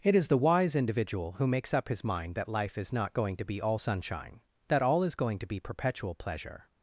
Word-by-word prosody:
It 200 0 +6
is 180 -8 +6
the 140 - +7
wise 165 +4 +5
individual 110 - 0
who 135 - 0
makes 130 +2 +1
up 135 - +1
his 120 -7 -3
mind 85 -1 -3
that 105 - -4
life 105 -2 -2
is 100 -3 -5
not 110 -6 -1
going 100 -6 -1
to - - -5
be 105 -1 -5
all 110 0 +1
sunshine, 105 -4 -4 0.3
that 145 -2 +5
all 155 +8 +4
is 175 -4 -1
going 115 -6 -1
to - - -8
be 105 -3 -5
perpetual 115 -4 -4
pleasure. - - -9
115 Hz, 235 wpm, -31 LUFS, 100-140 Hz, 0.3 s, the